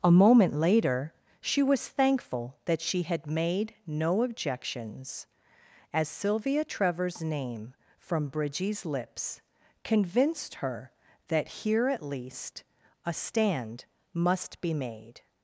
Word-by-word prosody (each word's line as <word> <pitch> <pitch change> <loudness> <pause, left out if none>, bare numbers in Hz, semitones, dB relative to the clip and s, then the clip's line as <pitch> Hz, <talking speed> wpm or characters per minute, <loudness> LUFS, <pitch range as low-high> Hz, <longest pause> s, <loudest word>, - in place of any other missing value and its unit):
A 175 - +7
moment 195 +1 +9
later 160 - +3 0.3
she 285 - +2
was 275 -1 +3
thankful 245 - 0
that 165 -2 +1
she 175 +2 0
had 165 -2 -3
made 175 +8 -1
no 160 +7 +1
objections, 130 - -4 0.7
as 155 -1 +1
Sylvia 220 - 0
Trevor's 180 - -1
name 130 -7 -5 0.2
from 155 -4 -2
Bridgie's 155 +8 -3
lips 135 -6 -5 0.4
convinced 225 - +2
her - - -6 0.4
that - - +1
here 225 +3 +1
at 275 -3 -1
least 130 -3 -8 0.4
a 170 - -1
stand 155 - -1 0.3
must 180 +2 0
be 170 -2 -1
made. 115 -5 -7
170 Hz, 115 wpm, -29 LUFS, 140-215 Hz, 0.7 s, moment